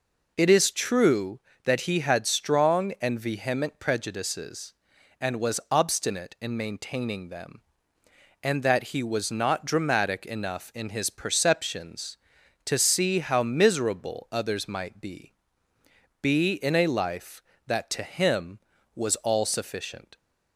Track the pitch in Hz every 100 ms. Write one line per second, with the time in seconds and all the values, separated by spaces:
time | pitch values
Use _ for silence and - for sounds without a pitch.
0 | _ _ _ - 170 196 - - - 247
1 | 208 113 95 107 _ _ - 127 - 175
2 | 139 123 104 - - 147 151 175 196 -
3 | 123 117 117 107 131 131 151 _ - 120
4 | 107 98 92 - 78 - - _ _ _
5 | _ _ 131 120 117 110 - 143 165 -
6 | 120 95 87 - 117 117 107 104 - 131
7 | 120 98 90 87 87 - _ _ _ _
8 | _ _ _ _ 139 139 131 127 - 143
9 | 117 110 98 110 120 156 147 160 151 117
10 | 98 95 - 110 98 92 - 117 110 107
11 | 98 - - - 175 160 - 92 85 -
12 | - - _ _ _ _ - 135 - -
13 | 185 190 147 127 117 135 214 160 117 92
14 | 87 80 - 117 110 101 - 98 90 101
15 | 104 90 - _ _ _ _ _ _ _
16 | _ _ 139 147 180 190 135 165 170 113
17 | 90 90 - - _ _ - 113 - -
18 | 101 - 180 107 85 101 _ _ _ -
19 | 110 - 113 110 107 - - 95 - -
20 | - - _ _ _